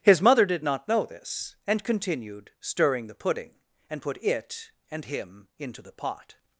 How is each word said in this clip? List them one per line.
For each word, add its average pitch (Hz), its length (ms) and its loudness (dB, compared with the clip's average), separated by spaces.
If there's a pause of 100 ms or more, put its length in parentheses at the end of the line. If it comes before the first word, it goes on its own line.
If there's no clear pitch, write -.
His 180 200 8
mother 233 240 6
did 170 200 -2
not 139 240 -4
know 214 180 0
this - 500 -14 (120)
and 208 160 -2
continued 120 680 -4 (100)
stirring 131 460 0
the 104 80 -16
pudding, 98 400 -6 (340)
and 147 140 -8
put - 200 -6
it - 500 -4 (200)
and 156 140 -8
him 104 420 -10 (100)
into 127 240 -10
the 87 100 -18
pot. - 440 -10 (240)